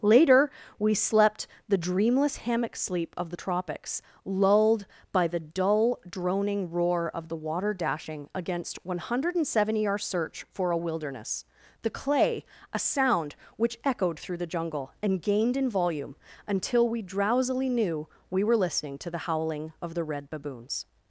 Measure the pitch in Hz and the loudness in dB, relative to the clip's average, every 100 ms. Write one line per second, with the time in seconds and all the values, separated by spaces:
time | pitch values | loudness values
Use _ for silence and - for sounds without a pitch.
0 | 208 233 302 262 285 - - - 214 214 | 8 8 10 6 6 -4 -20 -2 0 0
1 | - 214 214 - - - - 190 170 185 | 2 4 4 2 -16 -16 -2 -2 0 2
2 | 220 254 294 - 240 240 240 - - 180 | 2 4 0 -2 -2 -2 -2 -6 -4 -4
3 | 165 - 170 165 - 180 - - - - | -4 -6 -6 -6 -4 -4 -4 -10 -8 -10
4 | - _ - 190 196 208 220 220 196 - | -12 _ -6 2 4 6 6 2 -2 -20
5 | _ 185 170 170 156 185 190 214 233 247 | _ 0 2 -2 -4 0 2 4 2 0
6 | 180 190 180 196 202 202 175 170 175 175 | -8 -4 -2 0 0 -2 -2 0 2 2
7 | 170 - 165 165 156 165 208 185 156 151 | -2 -6 -8 -8 -4 -2 -2 -2 -2 -2
8 | - 151 143 - 170 175 - - 180 180 | -6 -10 -8 -8 -4 -4 -6 -10 -6 -6
9 | - 240 330 349 311 226 208 220 208 208 | -2 -2 0 0 0 0 2 0 0 -2
10 | - 180 160 - - - 180 170 170 160 | -2 -2 -4 -6 -12 -4 0 0 -2 -4
11 | 151 131 - - - _ - _ 220 - | -6 -8 -8 -10 -12 _ -20 _ -6 -4
12 | - 285 190 127 - - - - - 277 | -2 2 2 0 -8 -20 -8 -6 -4 0
13 | 269 190 147 - - - 233 - 277 254 | 2 2 -2 -10 -20 -2 -2 0 -4 0
14 | 180 160 - 175 165 175 165 151 135 _ | -2 -2 -8 -6 -4 -4 -4 -6 -8 _
15 | 170 185 208 208 233 254 262 196 175 151 | -2 0 2 2 2 0 0 2 0 0
16 | 127 - - - - 196 - 240 233 233 | -6 -12 -20 -16 -4 -4 2 2 2 0
17 | 190 190 202 254 254 254 262 247 196 156 | -4 -2 2 2 0 0 0 0 0 -2
18 | 156 - _ 190 208 233 180 - 143 139 | -6 -16 _ 0 2 2 2 -2 -6 -8
19 | 170 160 - 160 160 151 160 - 170 165 | -8 -6 -2 -2 -2 -4 -8 -8 -6 -4
20 | 156 147 143 151 143 123 120 - - _ | -4 -6 -6 -8 -8 -10 -8 -10 -10 _
21 | _ | _